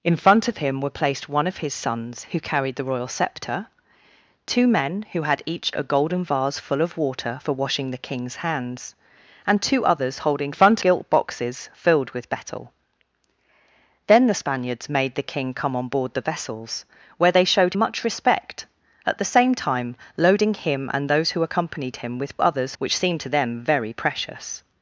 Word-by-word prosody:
In 170 0 +3
front 195 +8 +6
of 240 - -2
him 135 -3 -2
were 140 0 -4
placed 140 0 -1
one 150 +1 +1
of 185 +1 -3
his 145 -4 -4
sons 115 0 -5
who 170 - -1
carried 135 -4 -2
the 140 - -4
royal 130 -2 -3
sceptre, 135 - -4 0.8
two 245 0 +4
men 205 - +1
who 170 - -2
had 145 -2 0
each 165 +2 -2
a - - -2
golden 150 +6 +1
vase 140 -4 -1
full 140 +2 -2
of 165 +1 -1
water 130 -5 -3
for 145 - -1
washing 135 0 -2
the 125 - -8
king's 125 -2 -7
hands, 125 -7 -5 0.5
and 205 0 +3
two 255 +3 +2
others 135 -5 +1
holding 145 -2 -1
front 195 +8 +6
gilt 180 -1 +2
boxes 120 +2 -1
filled 155 -6 +3
with 125 -1 -8
betel." - - -8 1.3
Then 230 +4 +8
the 210 - +3
Spaniards 125 -6 -4
made 135 -3 0
the 140 - -5
king 130 -3 -4
come 135 -1 -3
on 125 0 -4
board 130 0 -2
the 130 -3 -4
vessels, 110 0 -5 0.3
where 175 +1 +7
they 180 0 +6
showed 180 0 +4
much 225 +2 0
respect, 230 - 0 0.4
at - - -1
the - - -2
same 250 0 +6
time 125 - -3 0.2
loading 205 +5 +4
him 140 -7 -3
and 140 +1 -2
those 155 +3 +3
who 165 - -1
accompanied 160 -7 -3
him 120 +1 -7
with 140 +1 -7
others, 135 -3 +1
which - - 0
seemed 175 -4 0
to - - -8
them 120 -5 0
very 120 -5 0
precious. - - -4
140 Hz, 185 wpm, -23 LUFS, 130-175 Hz, 1.3 s, Then